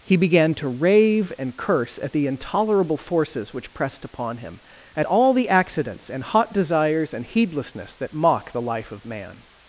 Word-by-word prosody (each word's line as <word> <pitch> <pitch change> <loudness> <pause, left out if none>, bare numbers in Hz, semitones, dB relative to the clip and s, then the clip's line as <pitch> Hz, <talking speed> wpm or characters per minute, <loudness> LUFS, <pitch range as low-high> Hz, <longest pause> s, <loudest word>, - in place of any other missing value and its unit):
He 190 - +4
began 170 -3 +5
to 145 - -6
rave 200 - +4
and 130 -2 -7
curse 120 -2 -1
at 140 - -7
the 145 -2 +1
intolerable 190 +4 0
forces 155 -9 -3
which - - -10
pressed - - -5
upon 120 0 -8
him, - - -15 0.3
at 150 -1 -1
all 245 - +5
the 255 -3 +1
accidents 185 -8 0
and 130 +1 -8
hot 220 - +1
desires 160 -5 +1
and 120 - -7
heedlessness 175 - -3
that - - -9
mock 160 +2 +1
the 120 - -4
life 115 -1 -6
of 105 -1 -15
man. 110 -5 -13
155 Hz, 180 wpm, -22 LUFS, 125-190 Hz, 0.3 s, began